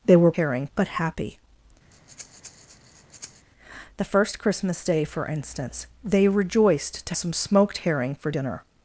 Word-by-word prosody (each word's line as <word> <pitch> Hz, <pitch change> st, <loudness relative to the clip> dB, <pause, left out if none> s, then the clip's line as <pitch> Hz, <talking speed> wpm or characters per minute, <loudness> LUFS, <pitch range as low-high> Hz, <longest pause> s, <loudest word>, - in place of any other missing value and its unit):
They 185 Hz, -, +9 dB
were 170 Hz, -1 st, +7 dB
herring 145 Hz, -6 st, -2 dB
but 200 Hz, -3 st, +1 dB
happy. 165 Hz, -3 st, -5 dB, 2.6 s
The 200 Hz, -, -3 dB
first 200 Hz, +1 st, +1 dB
Christmas 195 Hz, -4 st, -2 dB
day, 160 Hz, -4 st, +1 dB
for 155 Hz, 0 st, -6 dB
instance, 145 Hz, -4 st, -7 dB, 0.2 s
"they 200 Hz, 0 st, +4 dB
rejoiced 200 Hz, -4 st, +2 dB
to 175 Hz, -, -4 dB
some 170 Hz, -1 st, -1 dB
smoked 200 Hz, +3 st, +3 dB
herring 140 Hz, -6 st, -2 dB
for 150 Hz, -, -6 dB
dinner." 140 Hz, -5 st, -5 dB
175 Hz, 130 wpm, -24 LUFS, 150-200 Hz, 2.6 s, They